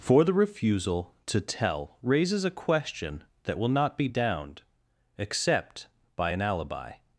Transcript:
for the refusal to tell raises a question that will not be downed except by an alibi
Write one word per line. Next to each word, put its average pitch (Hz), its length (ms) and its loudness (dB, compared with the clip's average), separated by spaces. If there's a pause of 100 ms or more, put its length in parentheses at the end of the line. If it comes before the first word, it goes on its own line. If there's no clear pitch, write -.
for 135 240 8
the 185 80 2
refusal 101 800 0 (140)
to 110 120 0
tell 80 600 -4
raises 175 420 0
a 185 60 -2
question 147 720 -4 (200)
that 87 160 -4
will 113 100 0
not 139 300 0
be 147 80 0
downed 104 560 -2 (560)
except - 720 -2 (280)
by 87 180 0
an 92 100 -2
alibi 71 540 -4 (240)